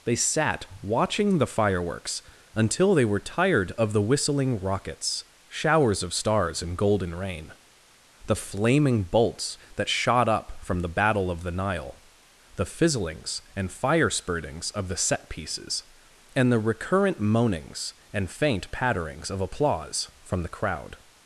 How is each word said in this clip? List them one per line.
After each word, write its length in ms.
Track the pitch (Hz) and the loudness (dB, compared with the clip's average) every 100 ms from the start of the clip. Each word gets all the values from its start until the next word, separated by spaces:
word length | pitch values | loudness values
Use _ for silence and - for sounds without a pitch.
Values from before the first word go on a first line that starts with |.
They 120 | - | 0
sat 520 | 120 - 156 143 82 - - | 0 2 2 0 0 -8 -12
watching 560 | 95 120 185 - 208 180 | -2 0 0 2 2 4
the 100 | 117 | 2
fireworks 720 | - 104 90 87 60 - - - - - | 2 2 2 -2 -6 -8 -10 -10 -20 -8
until 400 | 107 110 - 190 | 0 0 4 4
they 100 | 170 | 6
were 140 | 113 101 | 4 2
tired 520 | - - 190 143 123 | -2 0 2 2 0
of 200 | - 110 | 0 2
the 80 | 107 | 2
whistling 580 | 101 143 - 143 131 113 | 2 2 2 0 0 0
rockets, 680 | 95 95 - - - - - - _ | -2 -4 -6 -6 -6 -6 -10 -20 _
showers 540 | - 160 160 127 92 | -4 2 6 6 2
of 120 | 90 | -2
stars 480 | - 107 107 85 82 | -2 2 2 2 -2
and 160 | 85 87 | -6 0
golden 360 | 101 101 90 | 4 4 0
rain, 400 | 85 95 82 80 - _ _ _ _ _ _ | -6 -6 -8 -12 -18 _ _ _ _ _ _
the 100 | - | -2
flaming 680 | 107 - 98 113 143 143 117 | -2 -2 0 2 4 4 2
bolts 540 | 90 110 107 - - - - | 2 4 2 0 -10 -10 -12
that 140 | - 104 | -6 -2
shot 380 | - - 120 113 | 0 2 2 4
up 360 | 107 - - | 0 -2 -14
from 160 | - 92 | -4 -2
the 100 | 87 | -2
Battle 400 | 85 104 107 92 | 2 2 2 -2
of 140 | 85 | -4
the 80 | 87 | -4
Nile, 480 | 87 98 87 67 - - _ _ _ - | -4 -2 -4 -8 -16 -20 _ _ _ -14
the 100 | - | -4
fizzlings 760 | - - 165 135 85 80 - - - | -4 2 2 2 -4 -6 -10 -10 -8
and 160 | 101 92 | -6 -6
fire 380 | - 131 165 117 | -2 0 2 2
spurtings 640 | - - 85 73 78 - | 0 -4 -6 -6 -10 -8
of 160 | 104 92 | -6 -6
the 100 | 85 | -2
set 320 | - 131 - | -2 -2 -4
pieces 540 | - 78 - - - - - - - - | -12 -10 -10 -6 -8 -8 -20 -20 -20 -6
and 180 | 139 123 | 2 4
the 80 | 120 | 4
recurrent 600 | 110 110 - 185 196 175 | 2 -2 0 2 2 0
moanings 720 | 104 113 117 82 65 - - - - | 2 4 2 0 -6 -12 -12 -12 -8
and 180 | 104 92 | -4 -4
faint 400 | - 151 101 - | -2 0 0 -4
patterings 580 | - 127 107 78 71 85 | -2 -2 0 -4 -10 -8
of 120 | 95 | -4
applause 680 | 92 - 147 87 71 - - - | -6 0 0 0 -4 -6 -6 -12
from 220 | - 92 | -6 -4
the 60 | 82 | -4
crowd. 480 | - 104 80 50 - - _ | -6 -4 -4 -10 -18 -20 _